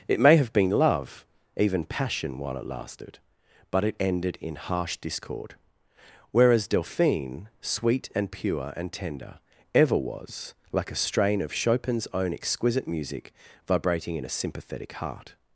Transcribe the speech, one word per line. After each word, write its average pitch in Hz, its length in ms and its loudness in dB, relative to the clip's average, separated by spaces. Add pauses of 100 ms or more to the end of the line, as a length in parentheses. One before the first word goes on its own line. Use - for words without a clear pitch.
It 110 120 2
may 143 180 8
have 131 160 0
been 95 180 4
love, 104 540 0 (320)
even 92 280 2
passion, 78 520 -6
while 67 200 -6
it 58 80 -8
lasted, 60 540 -12 (500)
but 95 140 2
it 107 160 -2
ended 92 420 0
in 80 140 -6
harsh 87 420 -4
discord; - 580 -8 (760)
whereas 120 360 6
Delphine, 90 840 0 (120)
sweet - 540 0
and 101 160 0
pure 73 440 -4
and 87 160 -6
tender, 67 480 -8 (340)
ever 131 240 6
was - 560 -6 (180)
like 90 200 -2
a 92 40 -10
strain 101 460 2
of 80 120 -4
Chopin's 120 600 0
own 95 200 0
exquisite - 540 0
music 76 460 -6 (340)
vibrating 87 480 0
in 69 100 -4
a 62 40 -12
sympathetic - 640 -6
heart. - 420 -10 (200)